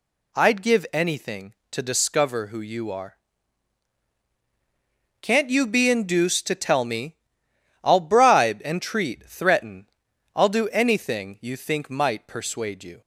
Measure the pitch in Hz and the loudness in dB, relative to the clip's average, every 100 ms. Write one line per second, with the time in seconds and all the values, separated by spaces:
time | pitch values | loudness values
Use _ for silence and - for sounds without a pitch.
0 | _ _ _ - 185 202 208 226 - 151 | _ _ _ 2 2 2 2 2 2 -2
1 | 170 143 - 104 98 _ _ - 127 123 | -2 -4 -6 -10 -12 _ _ -8 -4 -2
2 | - 156 143 123 104 113 107 113 110 95 | 0 0 0 -2 -6 -10 -8 -8 -6 -8
3 | 95 _ _ _ _ _ _ _ _ _ | -10 _ _ _ _ _ _ _ _ _
4 | _ _ _ _ _ _ _ _ _ _ | _ _ _ _ _ _ _ _ _ _
5 | _ _ - 254 262 262 247 247 247 240 | _ _ 0 0 2 0 2 2 2 2
6 | 190 180 180 - - 180 - 143 120 113 | 0 0 2 -2 -4 -6 0 0 0 -6
7 | 143 _ _ _ _ _ _ _ - 185 | -8 _ _ _ _ _ _ _ 2 2
8 | 156 220 262 180 117 107 143 175 - 220 | 4 6 8 6 4 0 -6 -6 -4 -4
9 | 156 - - - 180 170 110 95 104 _ | -4 -8 -16 -2 2 2 0 -18 -20 _
10 | _ _ _ - 202 214 220 202 240 208 | _ _ _ 2 2 2 0 0 2 0
11 | - 110 98 101 120 131 - 151 143 135 | -2 -6 -6 -12 -12 -10 -4 -4 -4 -2
12 | 143 110 _ 117 - - 110 98 92 82 | -2 -2 _ -10 -10 -6 -8 -8 -14 -18